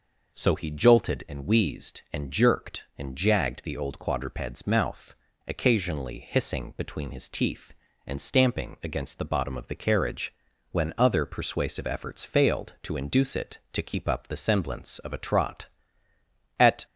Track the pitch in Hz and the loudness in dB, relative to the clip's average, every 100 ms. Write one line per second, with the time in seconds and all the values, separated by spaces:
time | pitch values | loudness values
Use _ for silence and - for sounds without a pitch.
0 | _ _ _ - 95 80 80 76 117 117 | _ _ _ 0 0 2 -2 4 8 8
1 | - 67 - 71 71 113 85 53 - - | 4 -6 -6 -8 2 2 2 0 -4 -4
2 | _ 76 69 - 120 - - - - - | _ -6 -4 2 4 4 -4 -10 -10 -10
3 | 69 65 98 104 65 65 76 69 71 - | -8 -2 2 2 0 -4 -8 -4 -6 -4
4 | - 65 67 - 62 62 - 113 67 - | -4 -2 -4 -6 -6 -6 0 0 0 -6
5 | - - _ _ - - 131 113 90 76 | -20 -20 _ _ -10 -2 2 2 0 -2
6 | 65 58 - 131 - 69 58 - - - | -4 -8 -4 -2 0 -4 -6 -8 -6 -6
7 | 69 65 - - 113 - - - _ _ | -6 -6 -6 -2 -2 -2 -16 -20 _ _
8 | - - - 131 131 - 57 55 80 73 | -8 -2 2 4 4 0 -8 -8 -6 -4
9 | 69 - 76 71 65 64 - - - 107 | -4 -4 -2 -2 -2 -6 -8 -6 0 2
10 | 64 - - _ _ _ _ 90 78 - | 0 -4 -10 _ _ _ _ -2 -2 2
11 | 123 95 73 - - - 71 - 67 71 | 2 4 -2 -4 -4 -2 -2 -2 -4 -6
12 | - - - 143 135 58 - - - 73 | -6 -4 0 4 4 2 -6 -14 -6 -4
13 | 71 127 135 - - - _ - - 90 | 0 2 2 0 -2 -10 _ -6 -4 -4
14 | - 65 _ 73 - 104 73 58 - - | -2 -2 _ -2 2 2 0 -4 -4 -4
15 | - - - 101 78 - - _ _ _ | -6 -8 0 0 0 -6 -16 _ _ _
16 | _ _ _ _ _ - 120 - - | _ _ _ _ _ 6 6 6 -12